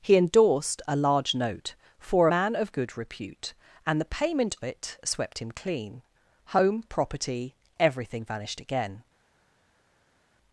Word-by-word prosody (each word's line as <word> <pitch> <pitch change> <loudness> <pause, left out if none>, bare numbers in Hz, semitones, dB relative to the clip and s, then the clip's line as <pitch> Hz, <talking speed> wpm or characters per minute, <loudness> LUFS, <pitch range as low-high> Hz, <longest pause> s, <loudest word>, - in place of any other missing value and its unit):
He 200 -2 +8
endorsed 175 -5 +5
a 150 - 0
large 140 -1 +3
note, 120 -4 -4 0.2
for 175 -3 +4
man 185 +6 +2
of 215 -2 -2
good 125 -4 -4
repute, 115 -1 -9 0.3
and 155 -1 +1
the 160 - -5
payment 290 - 0
it - - -8
swept - - -2
him 115 0 -9
clean: 125 - -7 0.4
home, 195 +4 +3
property, 130 - -4 0.2
everything 125 -7 +1
vanished 110 -1 -7
again. 115 -5 -4
145 Hz, 125 wpm, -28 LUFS, 120-190 Hz, 0.4 s, He